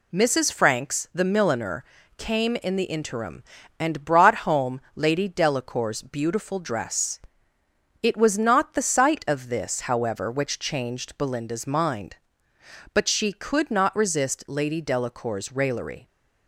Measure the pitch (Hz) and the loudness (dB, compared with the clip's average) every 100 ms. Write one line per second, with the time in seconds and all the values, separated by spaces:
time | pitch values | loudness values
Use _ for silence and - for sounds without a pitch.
0 | _ 175 240 330 311 - 160 123 139 - | _ 0 2 2 0 4 4 4 -2 -6
1 | - 165 185 208 190 123 101 85 - - | -6 -2 2 4 2 2 -2 -6 -10 -20
2 | _ - - 220 226 240 185 190 185 156 | _ -12 -4 -2 0 -2 -2 -4 -2 -6
3 | 151 120 104 67 - - - _ 165 151 | -6 -8 -8 -12 -20 -20 -20 _ -4 -4
4 | 143 165 190 226 - 151 127 131 _ - | 4 10 10 8 0 0 0 -6 _ 0
5 | 156 165 196 175 156 135 - 127 113 110 | 2 2 -2 2 2 2 -4 -4 -2 -4
6 | - 143 156 202 - 196 165 113 98 - | -10 -2 -2 -2 -6 -10 -4 -6 -4 -4
7 | - - - _ _ _ _ _ _ _ | -6 -8 -16 _ _ _ _ _ _ _
8 | 233 208 220 196 226 254 311 - - - | -2 2 2 4 4 2 2 -4 0 2
9 | 269 320 - 139 127 120 90 - - 120 | 4 2 -2 -4 -4 -6 -4 -8 -2 -2
10 | 117 107 98 127 139 - - 147 120 127 | -2 -4 -4 -4 -4 -4 -4 -4 -6 -8
11 | - - 143 123 113 117 - 147 165 113 | -12 -6 -6 -4 -6 -8 -4 -2 -2 -4
12 | 92 - _ _ _ _ - - - 202 | -10 -18 _ _ _ _ -20 -20 -2 -2
13 | - - 214 - - 294 311 202 190 208 | 0 -2 -2 -6 -2 -2 0 0 0 0
14 | 214 160 135 - - 139 151 160 147 127 | 0 0 -2 -4 -6 -4 -2 -4 -2 -2
15 | 120 - 120 101 - 127 135 117 78 62 | -2 -6 -6 -6 -6 -2 -2 -2 -6 -12
16 | - _ _ _ | -18 _ _ _